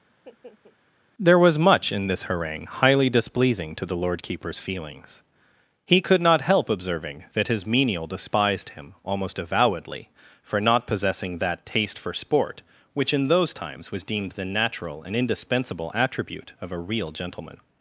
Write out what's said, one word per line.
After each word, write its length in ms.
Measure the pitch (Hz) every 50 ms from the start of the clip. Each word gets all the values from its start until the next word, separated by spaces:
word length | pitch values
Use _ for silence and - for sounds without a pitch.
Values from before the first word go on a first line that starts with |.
| _ _ _ _ _ 254 240 _ - 233 214 _ _ 180 _ _ _ _ _ _ _ _ _ -
There 200 | 196 170 180 175
was 180 | 175 175 156
much 340 | 151 165 196 180 101 - -
in 140 | 107 104 98
this 200 | 95 92 - -
harangue 420 | - 92 87 82 78 78 80 82
highly 420 | - - - 131 131 139 139 135 127
displeasing 680 | 120 120 - - _ 123 127 131 117 95 82 78 80
to 100 | - 95
the 100 | 87 92
Lord 240 | 87 87 90 87 85
Keeper's 380 | - - 92 82 - 87 80 -
feelings; 640 | - - 95 92 80 76 69 69 - - - - _ _ _ _ _ _ _ _ _ _ _ _ _
he 120 | - 180 185
could 220 | 170 - 190 180
not 220 | 170 170 165 147 131
help 260 | - 196 180 123 -
observing 560 | 110 90 87 92 87 80 78 78 71 73 - - _
that 140 | 110 104
his 180 | - 117 104 95
menial 400 | 107 113 127 139 123 98 85 82
despised 640 | 78 95 95 - - - 107 101 101 98 95 - -
him 240 | - - 71 73 - _ _
almost 360 | 95 98 98 98 95 - -
avowedly 720 | 87 82 95 104 123 117 92 82 - - 73 65 - _ _ _ - - - _ _
for 180 | - - 104
not 240 | 104 117 117 123 -
possessing 540 | - 107 95 98 95 95 - - 92 90 85
that 260 | 95 87 87 - _
taste 320 | - - 113 107 - -
for 160 | - - 90 85
sport 480 | - - _ 151 143 101 - - - _ _ _ _ _ _ _
which 220 | 143 135 - -
in 140 | 139 139 135
those 260 | 165 180 175 151 -
times 360 | - 90 76 67 67 85 -
was 120 | - 95 -
deemed 300 | - 107 104 98 92 -
the 120 | - 95
natural 560 | 95 98 110 113 117 - - 90 82 73 78
and 160 | 80 87 101
indispensable 760 | 117 127 117 104 - - _ 123 127 127 - 98 82 82 82 -
attribute 580 | 110 127 131 - - 104 - 87 82 - - - _
of 100 | 98 87
a 60 | 90
real 340 | 85 85 90 110 113 92 78
gentleman. 460 | 78 - 90 90 - - 82 73 - - _ _ _ _